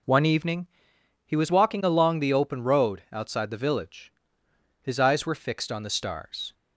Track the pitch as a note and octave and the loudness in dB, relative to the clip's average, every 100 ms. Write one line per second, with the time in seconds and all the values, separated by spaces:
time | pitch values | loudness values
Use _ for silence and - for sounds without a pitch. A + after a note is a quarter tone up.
0 | - C3+ D#3 D#3 E3 F3 F3+ _ _ _ | 4 4 4 2 0 -6 -8 _ _ _
1 | _ _ _ D#3 D#3 F3+ A3 G#3 F#3+ E3 | _ _ _ -2 2 4 4 2 0 4
2 | E3 E3 C#3 C#3 C#3+ B2+ A#2+ C#3+ A#2 F#2+ | 2 2 2 2 0 -2 2 2 2 -2
3 | _ A2 A2 A#2 G#2+ A2 C3+ B2+ E2 - | _ -10 -6 -6 -6 -4 -2 -2 -4 -16
4 | - _ _ _ _ _ _ _ - B2 | -20 _ _ _ _ _ _ _ -6 2
5 | C3 D3 - D#3 - A2+ - A2 G#2 - | 2 2 -2 -6 -6 -6 -6 -8 -6 -6
6 | G2+ D#2+ - - - _ _ | -4 -8 -12 -12 -14 _ _